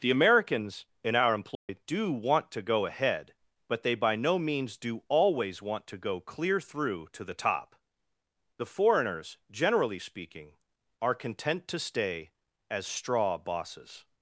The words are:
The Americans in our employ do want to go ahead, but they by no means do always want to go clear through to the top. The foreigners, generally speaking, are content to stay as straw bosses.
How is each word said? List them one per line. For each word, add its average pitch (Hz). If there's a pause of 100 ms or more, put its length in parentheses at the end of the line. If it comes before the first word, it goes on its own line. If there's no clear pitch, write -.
The 123
Americans 135 (160)
in 113
our 120
employ - (100)
do 196
want 135
to 113
go 104
ahead, 87 (340)
but 117
they 120
by 110
no 160
means 143
do 117
always 139
want 104
to 101
go 92
clear 185
through 104
to 101
the 95
top. - (840)
The 120
foreigners, 135 (120)
generally 135
speaking, 82 (480)
are 123
content 147
to 170
stay 92 (400)
as 101
straw 104
bosses. - (160)